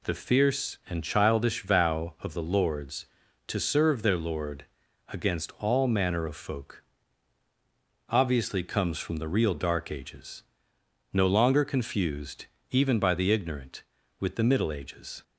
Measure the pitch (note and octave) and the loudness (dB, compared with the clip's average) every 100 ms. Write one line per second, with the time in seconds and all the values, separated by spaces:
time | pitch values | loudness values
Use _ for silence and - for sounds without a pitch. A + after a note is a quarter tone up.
0 | - F2 - B2+ C#3 C3 - - - F2 | -4 -6 0 2 4 0 -8 -12 -6 -6
1 | D#2+ G#2 G#2 A2+ A#2 - F#2+ F#2+ E2+ D#2+ | 0 4 4 4 2 -2 2 4 4 0
2 | E2 - F#2 E2+ E2 G2+ F2 D2+ C#2 - | -4 -6 -6 -4 0 2 2 -2 -8 -12
3 | - _ _ _ - G#2 - D3 D#3 B2+ | -14 _ _ _ -6 -4 0 2 2 2
4 | G#2+ F2+ E2 D#2+ D2+ C#2+ - _ _ _ | 2 2 0 -2 -4 -8 -14 _ _ _
5 | - F#2 F#2+ F2 - - G#2 B2+ C3 G#2+ | -10 -4 -2 -2 -6 -4 0 2 2 0
6 | F#2 E2+ D#2+ D2 - C#2+ C#2 - _ _ | 0 0 -4 -8 -8 -8 -10 -20 _ _
7 | _ _ _ _ _ _ _ _ _ _ | _ _ _ _ _ _ _ _ _ _
8 | _ A#2+ C3 B2 A2 F#2+ F2+ G#2+ F2 D#2+ | _ 0 4 2 2 -4 -2 0 0 -2
9 | - D#2+ D#2 G2 A2+ D#2 F2 E2+ - C#2+ | -6 -4 -2 2 2 0 0 0 -2 -10
10 | C2+ C#2 - - _ _ _ _ _ _ | -10 -14 -16 -16 _ _ _ _ _ _
11 | _ F#2+ F#2+ G2+ B2 C3+ C#3+ C3+ A#2+ G#2+ | _ 2 4 4 4 4 2 -2 -2 -2
12 | E2+ D2 C#2+ - - _ _ B2+ C3+ A2+ | -2 -2 -8 -12 -18 _ _ 0 2 4
13 | F#2+ F2 F#2 G#2+ E2 D2 C2 - _ _ | 2 2 2 2 0 -8 -10 -16 _ _
14 | _ _ F#2+ - A#2 C3 E2+ D2 C#2 - | _ _ -4 0 2 2 0 -2 -8 -14
15 | - - _ | -14 -16 _